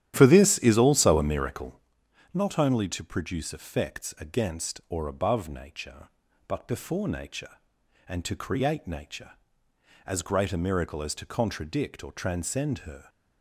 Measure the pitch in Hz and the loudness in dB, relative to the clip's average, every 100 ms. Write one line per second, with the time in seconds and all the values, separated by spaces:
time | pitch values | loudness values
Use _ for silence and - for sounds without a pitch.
0 | _ - 131 185 190 - 117 107 131 147 | _ 8 10 10 8 6 4 6 6 6
1 | 101 78 73 73 65 - 64 - _ _ | 6 6 4 0 -2 -6 -14 -14 _ _
2 | _ _ _ 175 202 - 143 123 95 - | _ _ _ -4 -2 0 2 2 -2 -6
3 | 90 98 80 85 - - - 135 87 - | -6 -6 -4 -6 -6 -12 -6 -4 -4 -6
4 | - - 76 123 104 80 - - _ 82 | -14 -12 -6 -2 -2 -4 -10 -10 _ -6
5 | 76 67 92 120 80 65 69 - - 67 | -6 -2 -2 -2 -4 -12 -14 -14 -14 -16
6 | - _ _ _ - 95 - 120 - 175 | -20 _ _ _ -8 -8 -6 -8 -4 -4
7 | 202 71 71 - - - _ _ _ _ | -4 -6 -8 -14 -16 -20 _ _ _ _
8 | - 90 - - - 98 135 156 - 76 | -8 -8 -6 -8 -4 -2 0 -2 -8 -10
9 | 73 - - - _ _ _ _ _ - | -10 -16 -18 -20 _ _ _ _ _ -20
10 | - 95 - 95 98 87 92 92 80 78 | -8 -8 -2 0 0 -2 0 0 -2 -6
11 | 76 - - - 110 - 76 147 110 - | -8 -8 -8 -4 -4 -4 -8 -6 -6 -8
12 | 69 - 95 87 82 131 147 123 - 67 | -16 -8 -4 -4 -4 -4 -4 -6 -8 -16
13 | - _ _ _ | -20 _ _ _